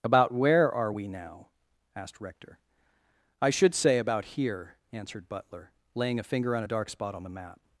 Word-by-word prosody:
"About 125 -2 +5
where 150 +5 +5
are 115 -3 -2
we 105 -1 -7
now?" 95 -3 -14 0.5
asked - - -14
Rector. - - -16 0.8
"I 135 - +4
should 175 +5 +4
say 125 - +4
about 110 -3 -2
here," 100 - -6 0.2
answered 105 -3 -13
Butler, - - -13 0.2
laying 120 0 -2
a - - -6
finger 125 -1 -2
on 115 - -3
a 105 - -6
dark 110 -1 -4
spot 100 -2 -8
on 90 - -12
the 95 - -14
map. 90 -2 -15
115 Hz, 185 wpm, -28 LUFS, 100-125 Hz, 0.8 s, About